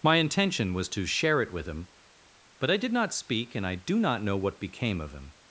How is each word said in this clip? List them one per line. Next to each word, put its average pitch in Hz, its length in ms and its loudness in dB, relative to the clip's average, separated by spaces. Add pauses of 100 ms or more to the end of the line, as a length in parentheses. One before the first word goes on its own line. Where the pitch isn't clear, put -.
My 160 140 6
intention 160 560 2
was 90 160 -2
to 95 160 -4
share 151 360 2
it 87 120 -2
with 80 140 -6
him, 82 220 -8 (680)
but 139 120 0
I 196 60 4
did 220 140 -2
not 226 220 0
speak - 420 -4
and 98 100 -2
I 92 100 0
do 175 240 0
not 127 240 2
know 98 140 2
what 95 220 0
became 101 400 -2
of 76 120 -6
him. 69 220 -14 (160)